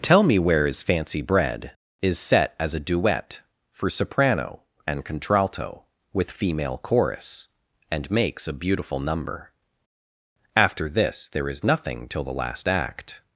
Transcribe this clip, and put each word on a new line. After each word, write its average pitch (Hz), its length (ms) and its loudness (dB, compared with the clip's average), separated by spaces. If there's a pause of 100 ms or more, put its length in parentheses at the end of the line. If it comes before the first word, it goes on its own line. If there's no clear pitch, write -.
"Tell 190 220 6
me 120 160 6
where 82 260 4
is 69 160 0
fancy 80 400 0
bred" 71 500 0 (300)
is 92 160 2
set - 420 2
as 80 140 -2
a 80 60 -4
duet 85 640 -2 (300)
for - 180 -4
soprano 98 720 0 (260)
and 71 180 -4
contralto 92 800 -2 (260)
with 92 200 0
female 76 460 -2
chorus, - 720 -2 (420)
and 76 200 -4
makes 101 380 0
a 76 60 -4
beautiful 80 460 -2
number. 76 520 -4 (1040)
After 90 340 2
this 82 400 -2
there 71 180 -4
is 69 160 -6
nothing 67 440 -2
till 76 160 -6
the 65 100 -6
last 62 340 -4
act. - 540 -4 (140)